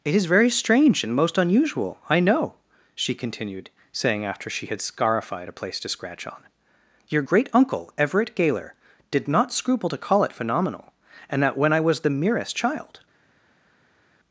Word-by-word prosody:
"It 150 +3 -1
is 205 -2 +3
very 200 +8 +6
strange 240 - +4
and 110 +1 -4
most 165 +6 +1
unusual, 210 - +1
I 155 +3 +5
know," 195 +6 +2 0.4
she - - -1
continued 105 -5 -9 0.2
saying 105 0 -1
after 100 -1 -7
she - - -6
had - - -6
scarified 105 -5 -2
a - - -13
place - - -7
to - - -8
scratch - - -8
on. - - -14 0.6
"Your 150 -1 +1
great 185 - +2
uncle 255 +3 +2
Everett 190 +10 0
Gayler 160 -6 -1 0.4
did 140 - -1
not 240 - +2
scruple 250 -7 -1
to 140 - -5
call 195 +8 +2
it - - -6
phenomenal, 115 -1 -4 0.4
and 140 0 -1
that 135 0 +1
when 155 +3 +3
I 160 - +3
was 160 0 +1
the 150 - +1
merest 170 +12 -1
child. - - -4
160 Hz, 170 wpm, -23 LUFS, 135-220 Hz, 0.6 s, very